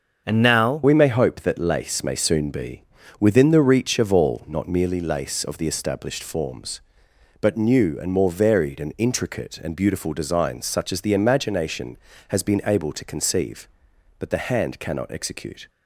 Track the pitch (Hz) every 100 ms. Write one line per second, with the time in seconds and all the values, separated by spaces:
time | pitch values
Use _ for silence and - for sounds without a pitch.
0 | _ _ - 110 120 117 113 151 139 151
1 | 143 117 110 - 90 - 85 71 - -
2 | 69 65 - 80 73 69 62 64 _ _
3 | - - - 196 147 160 131 131 - -
4 | 104 95 73 57 - 76 - 90 90 90
5 | 82 73 67 - - 76 80 - 78 67
6 | 78 - - 82 69 62 - - _ _
7 | _ _ _ _ 104 113 110 131 92 71
8 | 87 92 95 85 107 104 73 71 76 -
9 | 117 123 87 - - - 80 82 98 92
10 | 82 76 76 85 73 62 - - - 92
11 | 107 98 110 131 110 98 80 - 62 60
12 | _ - _ 101 95 101 - 104 78 -
13 | - 78 - 95 64 - - _ _ _
14 | _ _ - 87 - 123 76 67 - 71
15 | - - - - - - - _